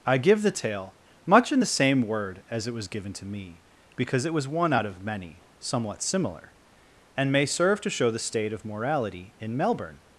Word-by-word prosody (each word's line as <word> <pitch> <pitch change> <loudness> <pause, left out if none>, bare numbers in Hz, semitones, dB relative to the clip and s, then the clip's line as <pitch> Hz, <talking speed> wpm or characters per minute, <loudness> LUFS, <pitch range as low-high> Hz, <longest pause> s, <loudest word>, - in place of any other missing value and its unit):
I 130 +1 +5
give 205 +11 +6
the 205 -1 +3
tale, 100 - -5 0.3
much 220 - +8
in 285 - +4
the 245 - +5
same 135 -6 +4
word 105 -4 -4
as 115 -1 -4
it 120 - -5
was 110 -5 -7
given 100 -1 -8
to 95 - -11
me, 95 -4 -12 0.3
because 125 0 0
it 165 - -2
was 145 -4 -1
one 170 +2 +1
out 110 - +3
of 95 -2 -12
many 95 -7 -8 0.2
somewhat 110 -4 -4
similar, 135 - -2 0.6
and 135 0 +2
may 140 +1 +5
serve 175 +9 +2
to 205 - -2
show 190 -11 +2
the 115 - -4
state 110 -1 -2
of 110 - -10
morality 110 -3 -4
in 110 +2 -6
Melbourne. 225 +7 -2
115 Hz, 205 wpm, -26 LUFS, 105-155 Hz, 0.6 s, much